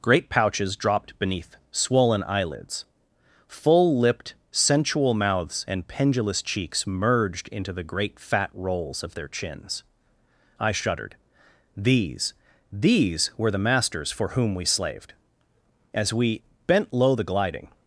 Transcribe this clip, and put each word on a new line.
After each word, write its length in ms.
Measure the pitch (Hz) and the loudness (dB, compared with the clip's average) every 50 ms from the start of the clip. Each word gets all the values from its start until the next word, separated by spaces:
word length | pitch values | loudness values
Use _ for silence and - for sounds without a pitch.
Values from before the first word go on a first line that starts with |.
Great 280 | - 117 123 170 - _ | 6 6 4 4 4 _
pouches 460 | - 123 110 104 - - 101 95 98 | 2 2 2 2 2 0 -4 -4 -4
dropped 420 | _ - 107 104 104 - - - _ | _ 0 0 0 0 -2 -6 -6 _
beneath 380 | 101 95 95 87 82 - - _ _ _ | -4 -2 -2 -4 -8 -12 -20 _ _ _
swollen 520 | - - - - 127 131 127 117 113 101 - | -4 -4 -2 2 4 4 6 6 4 0 0
eyelids. 640 | - 98 101 92 82 71 50 50 - - - - _ _ _ _ _ _ _ _ _ _ _ _ | -2 -2 -2 -2 -2 -6 -10 -12 -12 -12 -12 -12 _ _ _ _ _ _ _ _ _ _ _ _
Full 520 | _ - - - 151 165 175 180 175 143 123 | _ -20 0 4 6 6 6 6 4 4 4
lipped, 340 | 120 120 120 - - - - _ _ _ | 4 2 2 0 -8 -18 -18 _ _ _
sensual 640 | - - - - 143 147 151 - - 156 139 127 113 | -2 0 2 4 4 2 2 0 0 0 0 2 2
mouths 520 | 104 101 101 95 92 85 80 - - - | 2 0 0 0 0 -2 -4 -8 -10 -6
and 200 | - 95 92 85 | -4 -6 -6 -6
pendulous 540 | - - - 139 143 131 123 110 101 98 - | -8 -2 2 2 2 2 2 0 -2 -2 -4
cheeks 460 | - - - 107 90 80 - - - | -6 -4 -6 -6 -6 -4 -6 -6 -4
merged 640 | 101 92 92 101 117 123 120 110 95 85 87 - - | -4 -4 0 0 2 2 2 0 -2 -4 -8 -12 -10
into 240 | - 107 95 98 90 | -10 -8 -8 -6 -8
the 100 | 90 85 | -8 -8
great 360 | 80 - 95 104 104 _ - | -6 -4 -4 -4 -4 _ -14
fat 300 | - - 117 101 98 - - | -4 -2 0 0 0 -2 -6
rolls 500 | 92 92 92 92 90 82 71 127 - - | -6 -4 -2 -2 -2 -4 -6 -8 -8 -10
of 100 | - - | -8 -10
their 140 | 85 76 | -10 -10
chins. 560 | 69 - - - 82 71 - - - - - _ _ _ _ _ _ _ _ _ _ _ _ _ _ _ _ | -10 -8 -10 -8 -8 -10 -12 -10 -10 -12 -12 _ _ _ _ _ _ _ _ _ _ _ _ _ _ _ _
I 120 | 110 110 | -2 -2
shuddered. 460 | 101 - - 110 85 69 53 50 - _ _ _ _ _ _ _ _ _ _ _ _ | -2 0 -2 -2 -4 -4 -8 -14 -16 _ _ _ _ _ _ _ _ _ _ _ _
These, 580 | 101 101 123 131 120 101 76 58 50 - - - _ _ _ _ _ _ _ | -2 2 4 4 4 2 -2 -4 -6 -6 -8 -8 _ _ _ _ _ _ _
these 600 | 98 101 110 180 247 208 127 90 82 80 - - - | -6 0 4 4 4 4 4 2 2 -2 -4 -4 -2
were 140 | - 110 110 | -2 0 0
the 60 | 92 | 0
masters 540 | 98 101 113 131 127 117 - - 82 73 - | 0 0 2 2 0 0 -2 -6 -6 -8 -8
for 180 | - - 107 92 | -4 -4 -4 -2
whom 260 | - 131 120 107 95 | 0 0 0 0 -2
we 100 | 90 87 | -2 -2
slaved! 480 | - - - 92 78 58 50 - - - _ _ _ _ _ _ _ _ _ _ _ _ _ _ _ - | -2 -2 -2 -2 -4 -6 -8 -16 -20 -20 _ _ _ _ _ _ _ _ _ _ _ _ _ _ _ -4
As 200 | 110 107 104 110 | -4 -2 -2 0
we 300 | 113 123 117 110 - _ _ _ _ _ | 0 0 0 0 -4 _ _ _ _ _
bent 280 | - 175 208 196 - - | 2 2 2 2 0 0
low 220 | 123 127 135 135 | 2 4 4 4
the 100 | 113 101 | 2 -2
gliding 440 | - 92 101 98 90 76 - - - _ _ _ | -2 0 0 0 -2 -4 -8 -12 -14 _ _ _